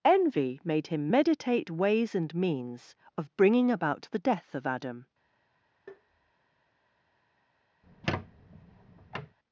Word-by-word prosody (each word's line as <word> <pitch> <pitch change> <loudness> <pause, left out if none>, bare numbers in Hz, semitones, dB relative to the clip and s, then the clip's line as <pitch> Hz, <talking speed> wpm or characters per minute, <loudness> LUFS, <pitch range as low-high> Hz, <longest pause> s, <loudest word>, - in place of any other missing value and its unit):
Envy 265 - +4
made 155 -3 -1
him 155 -2 -2
meditate 275 - +2
ways 205 +6 +1
and 165 -5 -2
means 130 -9 -4 0.2
of 160 -5 -8
bringing 235 +6 +6
about 165 -11 -1
the 220 - -1
death 225 - -2
of 140 - -7
Adam. 130 -1 -6
175 Hz, 90 wpm, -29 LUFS, 145-235 Hz, 0.2 s, bringing